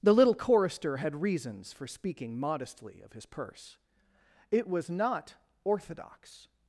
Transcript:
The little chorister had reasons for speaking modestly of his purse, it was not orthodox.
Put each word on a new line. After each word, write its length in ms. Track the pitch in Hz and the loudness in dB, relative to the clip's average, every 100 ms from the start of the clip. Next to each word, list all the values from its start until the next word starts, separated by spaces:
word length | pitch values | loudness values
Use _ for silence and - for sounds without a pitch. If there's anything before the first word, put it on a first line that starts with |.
The 100 | 202 | 6
little 220 | 220 254 | 8 8
chorister 600 | 214 - 226 185 - 156 135 | 6 4 4 4 -2 -6 -2
had 240 | 156 147 | -4 -2
reasons 520 | 202 170 120 98 98 | 0 0 -4 -12 -14
for 140 | - 135 | -14 -14
speaking 520 | - 190 147 120 117 | -8 -8 -8 -8 -4
modestly 600 | 143 151 127 - 110 92 | -4 -4 -8 -12 -18 -18
of 120 | 107 | -20
his 120 | 113 | -20
purse, 540 | - - 120 - - - _ _ _ _ _ _ _ | -14 -12 -12 -12 -20 -20 _ _ _ _ _ _ _
it 160 | 220 185 | 0 0
was 220 | 175 165 | -4 -4
not 460 | 175 233 202 - - _ _ | -2 -2 -2 -8 -20 _ _
orthodox. 880 | 196 208 - - - - - - - _ | -2 -2 -4 -16 -16 -20 -20 -20 -20 _